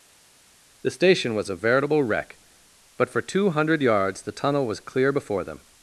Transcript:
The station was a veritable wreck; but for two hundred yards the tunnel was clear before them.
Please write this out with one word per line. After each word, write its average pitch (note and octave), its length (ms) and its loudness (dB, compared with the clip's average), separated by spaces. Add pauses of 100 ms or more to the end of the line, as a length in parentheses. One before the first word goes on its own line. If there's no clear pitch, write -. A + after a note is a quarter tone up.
(840)
The C3 80 0
station E3 440 2
was G2+ 160 -2
a F#2 60 -4
veritable C3+ 480 2
wreck; F#2+ 340 -4 (580)
but - 140 0
for A#2 100 -2
two G3 300 0
hundred D#3 320 0
yards G2 400 2
the - 80 -10
tunnel C#3 340 -2
was G#2 140 -4
clear C3 320 -2
before G#2+ 320 -4
them. D2+ 200 -12 (200)